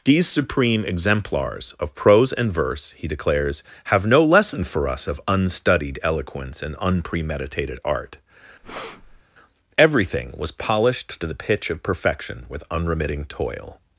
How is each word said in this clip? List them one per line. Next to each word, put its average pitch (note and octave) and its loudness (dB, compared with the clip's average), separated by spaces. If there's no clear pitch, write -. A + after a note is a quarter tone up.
These D#3+ 6
supreme A#2+ 2
exemplars F2 -2
of - -6
prose A2+ 6
and A#2 -2
verse, C#2+ -4
he - -8
declares, D2 -2
have G2 2
no C3 6
lesson F3 4
for C#2+ -2
us B1+ -4
of C#2+ -6
unstudied F2+ 2
eloquence C#2 -4
and D2+ -6
unpremeditated D#2 -4
art. C#2 -4
Everything A2 2
was D#2 -4
polished - -2
to E2+ -4
the D2+ -6
pitch - -2
of D#2+ -6
perfection - -4
with - -12
unremitting D#2+ -2
toil. - -8